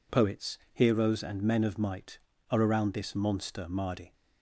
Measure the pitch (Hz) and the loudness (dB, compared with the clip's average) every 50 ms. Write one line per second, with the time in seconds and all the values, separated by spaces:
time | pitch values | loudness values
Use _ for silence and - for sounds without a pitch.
0 | _ _ - 131 110 98 104 - - - - - - _ _ - 127 117 113 110 | _ _ 2 2 2 2 0 -6 -10 -12 -12 -14 -18 _ _ 4 4 4 4 4
1 | 110 110 110 107 - - 101 98 101 107 113 113 110 107 87 - 104 101 95 92 | 2 2 0 -2 -4 -6 -6 -2 0 2 2 2 0 0 0 -2 -4 -4 -4 -8
2 | - - - - _ _ _ _ _ _ 123 110 113 107 110 110 107 101 95 107 | -10 -18 -20 -20 _ _ _ _ _ _ 2 2 4 4 4 2 2 0 -2 -4
3 | 101 - - 101 101 104 101 92 - - - 101 87 82 92 95 95 92 90 90 | -6 -4 -4 -2 0 0 0 -2 -4 -8 -10 -10 -8 -4 -4 -4 -4 -4 -6 -8
4 | 85 82 _ _ _ _ _ _ | -12 -18 _ _ _ _ _ _